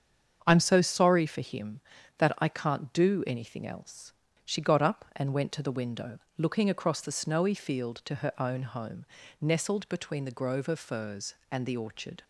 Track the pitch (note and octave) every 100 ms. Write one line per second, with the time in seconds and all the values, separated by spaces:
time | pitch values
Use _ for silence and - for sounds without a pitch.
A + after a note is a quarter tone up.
0 | _ _ _ _ - E3+ - F#3 E3+ -
1 | F3+ F3+ D#3 - B2+ A2+ G#2+ A2+ _ -
2 | - - D#3 - D#3 - D#3 C#3 C#3+ -
3 | F#3 G3 - A#2+ A2+ - G#2+ F2+ - -
4 | - _ _ _ - - D#3 D3 D3+ -
5 | - - C#3 C#3 C#3 - C#3+ B2+ B2 A#2
6 | A#2 A2 _ - D#3+ - G3+ F3 E3+ D3
7 | - - - D#3 F#3+ G3+ - C3 A#2+ A2+
8 | - - D3 - B2+ B2+ C3 B2+ A2 -
9 | - - - _ D3+ D#3+ - G#3 - F3+
10 | - D3 C3+ A#2+ C3 C3 C3+ D#3+ - A#2
11 | G#2+ G2+ - - _ C3 B2+ A#2+ A2 -
12 | - -